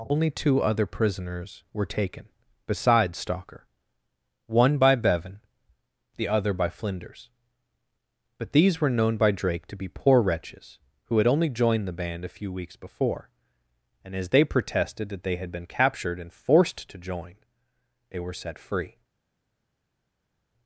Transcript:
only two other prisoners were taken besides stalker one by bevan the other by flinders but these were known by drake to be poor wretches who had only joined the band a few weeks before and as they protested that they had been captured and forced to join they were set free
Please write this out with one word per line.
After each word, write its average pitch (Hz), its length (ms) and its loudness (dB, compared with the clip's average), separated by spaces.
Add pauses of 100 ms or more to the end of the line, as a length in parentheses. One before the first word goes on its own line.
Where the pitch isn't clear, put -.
only 156 220 0
two 131 300 0
other 107 240 0
prisoners 90 760 -6 (100)
were 104 120 -2
taken - 440 -6 (380)
besides 107 500 2
stalker - 500 -10 (800)
one 123 300 4
by 135 180 6
bevan 95 440 -2 (760)
the 107 120 -4
other 101 280 0
by 87 160 -2
flinders - 580 -10 (1080)
but - 140 -10
these 170 280 4
were 147 80 2
known 113 300 2
by 107 120 6
drake 90 360 -2
to 101 100 -12
be 95 120 -8
poor 131 340 4
wretches - 560 -4 (240)
who 113 140 0
had 107 100 4
only 151 220 2
joined 113 360 0
the 85 120 -6
band 87 260 -6
a 90 60 -8
few 98 220 -8
weeks 90 260 -8
before - 520 -4 (760)
and 95 100 -10
as 92 140 -4
they 147 160 6
protested 104 640 -2
that 98 140 -10
they 90 120 -2
had 87 160 -8
been 87 140 -10
captured 104 520 -2
and 85 140 -12
forced - 560 2
to - 100 -18
join 87 380 -10 (720)
they 90 100 -8
were 87 140 -8
set - 240 -10
free - 400 -6 (1700)